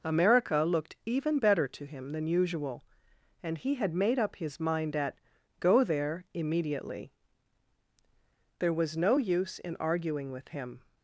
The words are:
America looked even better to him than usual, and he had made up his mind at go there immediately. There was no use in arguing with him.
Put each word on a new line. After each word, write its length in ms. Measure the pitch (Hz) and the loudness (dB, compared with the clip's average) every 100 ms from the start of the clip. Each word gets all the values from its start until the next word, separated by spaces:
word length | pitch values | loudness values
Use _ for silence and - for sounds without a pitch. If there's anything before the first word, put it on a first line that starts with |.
America 600 | 160 156 185 247 - 151 | 0 2 6 4 4 0
looked 320 | 165 170 - - | 2 0 -2 -10
even 340 | - 254 302 302 | -4 -2 0 2
better 300 | 214 190 139 | 4 4 0
to 180 | - | -4
him 260 | 143 139 131 | -12 -10 -6
than 160 | 156 156 | -4 0
usual, 560 | 175 180 165 143 123 _ _ _ _ _ _ | 2 2 0 -4 -6 _ _ _ _ _ _
and 140 | 165 160 | -6 -4
he 180 | 262 | -2
had 180 | 269 202 | -2 0
made 260 | 170 202 269 | 0 0 2
up 180 | 208 - | -2 -2
his 220 | 156 - | -8 -4
mind 360 | 160 160 160 | -2 0 -2
at 220 | 151 139 - _ _ _ _ | -2 -4 -6 _ _ _ _
go 240 | 180 233 | 4 4
there 420 | 214 147 147 170 - | 4 0 0 -4 -8
immediately. 800 | 175 156 170 156 143 - 95 - _ _ _ _ _ _ _ _ _ _ _ _ _ _ _ | -4 -2 0 -2 -4 -6 -10 -12 _ _ _ _ _ _ _ _ _ _ _ _ _ _ _
There 140 | 175 | 0
was 240 | 165 160 156 | 0 0 0
no 220 | 175 277 | 2 2
use 420 | 214 175 185 - | 2 0 0 -6
in 180 | 175 - | -10 -4
arguing 560 | 160 175 165 147 139 | -2 -2 -2 -4 -6
with 180 | 127 - | -10 -10
him. 320 | 151 123 120 _ _ | -10 -8 -12 _ _